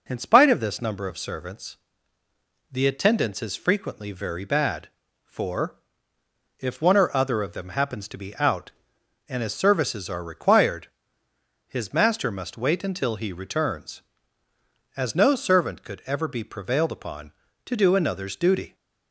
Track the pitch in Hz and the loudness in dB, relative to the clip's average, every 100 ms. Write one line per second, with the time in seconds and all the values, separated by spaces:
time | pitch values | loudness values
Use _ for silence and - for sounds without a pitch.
0 | - 123 - 233 294 175 110 - 113 98 | -6 -8 6 8 8 4 0 -2 -4 -2
1 | 95 90 - 85 85 101 - - _ _ | -6 -6 -8 -6 -8 -12 -16 -18 _ _
2 | _ _ _ _ _ _ _ 131 135 135 | _ _ _ _ _ _ _ 0 0 4
3 | 196 226 117 98 107 - - 202 - - | 4 4 0 -2 -8 -2 0 0 -4 -8
4 | 104 92 95 87 95 143 135 78 - _ | -10 -6 -4 -4 -2 0 0 -2 -10 _
5 | _ _ _ - 95 92 170 _ _ _ | _ _ _ -6 -4 -2 -4 _ _ _
6 | _ _ _ _ _ _ 131 - 165 202 | _ _ _ _ _ _ -8 0 2 4
7 | 180 135 131 113 98 95 90 139 143 110 | 4 2 0 0 -2 -6 -6 -4 -2 -4
8 | - 98 98 - 143 92 - _ _ _ | -10 -10 -12 0 0 0 -6 _ _ _
9 | _ _ _ 127 110 - 196 190 143 107 | _ _ _ -4 -4 0 2 2 0 -4
10 | 90 87 85 80 - 220 123 85 - _ | -6 -8 -8 -2 4 6 4 -2 -12 _
11 | _ _ _ _ _ _ _ 127 104 147 | _ _ _ _ _ _ _ -6 -2 2
12 | 214 220 123 98 87 - 127 180 196 180 | 2 2 -4 -4 -8 -2 -2 0 -4 -2
13 | 127 104 107 87 95 156 147 78 - - | -2 -2 -4 -6 -4 -2 -2 -4 -10 -18
14 | _ _ _ _ _ _ _ _ _ - | _ _ _ _ _ _ _ _ _ -6
15 | 123 160 240 277 - 185 131 90 - 101 | -2 4 4 4 4 2 2 -8 -12 -12
16 | - 139 156 127 104 - 98 135 160 - | -6 -4 -4 -4 -6 -10 -2 0 0 -4
17 | 85 76 73 _ _ _ - 123 190 190 | -8 -10 -12 _ _ _ -8 2 4 4
18 | 139 92 98 - 175 190 87 _ _ _ | 2 -2 -6 -2 0 0 -6 _ _ _
19 | _ | _